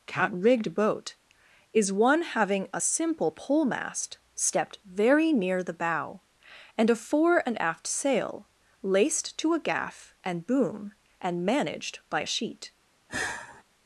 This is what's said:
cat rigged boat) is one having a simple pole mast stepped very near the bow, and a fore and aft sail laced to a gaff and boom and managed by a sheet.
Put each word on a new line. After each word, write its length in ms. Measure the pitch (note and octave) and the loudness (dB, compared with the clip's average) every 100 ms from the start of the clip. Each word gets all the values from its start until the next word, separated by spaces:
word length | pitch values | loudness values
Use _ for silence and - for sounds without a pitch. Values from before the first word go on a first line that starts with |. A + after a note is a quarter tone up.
| - | -8
cat 240 | - F#3 | -2 -2
rigged 400 | F3+ G#3 B3+ G#3+ | 2 4 4 2
boat) 420 | - G#3 - - - _ _ _ _ _ | 0 0 0 -8 -20 _ _ _ _ _
is 200 | A3 G3 | 0 2
one 300 | G3 A#3+ D#4 | 4 4 4
having 440 | E4 - F#3+ G3 F#3 | 2 0 2 0 -2
a 80 | E3+ | -4
simple 540 | - - E4 D#4+ D#3+ | -2 -2 -2 0 -2
pole 320 | - - D4 | -2 0 2
mast 520 | C#4 - E2 - - - _ | 2 -2 -6 -8 -10 -14 _
stepped 440 | - - F3+ D#3 - | -4 -2 0 -4 -10
very 480 | G3+ F3+ A3 D4 D#4+ | -10 0 4 4 4
near 280 | C#4 F#3 F#3 | 2 2 -2
the 120 | F3+ | -4
bow, 480 | E3 E3+ D#3+ C3+ - _ _ - - - - | -4 -4 -2 -6 -12 _ _ -20 -20 -10 0
and 120 | A3+ | 2
a 60 | |
fore 480 | A#3 - D4+ E4+ F4 | 2 0 2 4 4
and 160 | - A3 | 0 -2
aft 240 | E3 D#3+ | -4 -4
sail 640 | - - C#4 A3+ - - - _ _ _ | -6 -4 0 0 -2 -8 -16 _ _ _
laced 560 | G3 F#3+ C#4 - - - | 0 2 2 0 -6 -4
to 140 | D#4 | 0
a 80 | E4 | 0
gaff 560 | A#3+ D#3 - - - _ | -2 -4 -6 -12 -20 _
and 240 | F#3+ F3 E3+ | -6 -6 -2
boom 460 | C4+ G#3+ G3+ G#3 _ _ _ | 0 0 -2 -14 _ _ _
and 260 | F#3 F3 | -6 -2
managed 540 | F3 C#4 D#3+ - - - _ | 0 0 -2 -6 -10 -14 _
by 120 | D#3+ | -6
a 80 | |
sheet. 480 | - - A#3 - - _ _ _ _ - - - - - _ _ | -4 -6 -6 -8 -18 _ _ _ _ -8 -6 -8 -14 -20 _ _